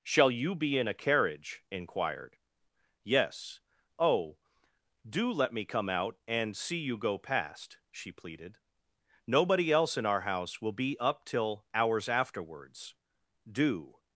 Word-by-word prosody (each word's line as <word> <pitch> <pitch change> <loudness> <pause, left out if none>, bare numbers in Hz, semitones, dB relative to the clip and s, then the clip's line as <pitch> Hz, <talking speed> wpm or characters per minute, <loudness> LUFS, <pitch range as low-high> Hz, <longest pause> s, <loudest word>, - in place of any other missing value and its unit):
"Shall 130 - +6
you 140 +11 -2
be 150 -5 +1
in 125 -3 +1
a 105 - -1
carriage?" 75 -5 +1
inquired. 90 -3 -5 0.7
"Yes." - - +1 0.4
"Oh! 75 -1 +2 0.7
Do 210 - 0
let 130 - 0
me 110 -3 -4
come 100 0 -2
out 95 +4 -2
and 115 -2 -1
see 170 - -3
you 135 -8 -3
go 100 -1 -1
past," - - -4
she - - -11
pleaded. 85 +5 -15 0.7
"Nobody 175 +6 +4
else 160 +1 +4
in 115 - -1
our 100 -2 +2
house 90 -1 -4
will 110 0 -2
be 130 +6 -2
up - - 0
till 105 -1 -2
hours 110 -1 +2
afterwards!... - - -4 0.5
Do!" 110 - -1
115 Hz, 140 wpm, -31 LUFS, 100-140 Hz, 0.7 s, Shall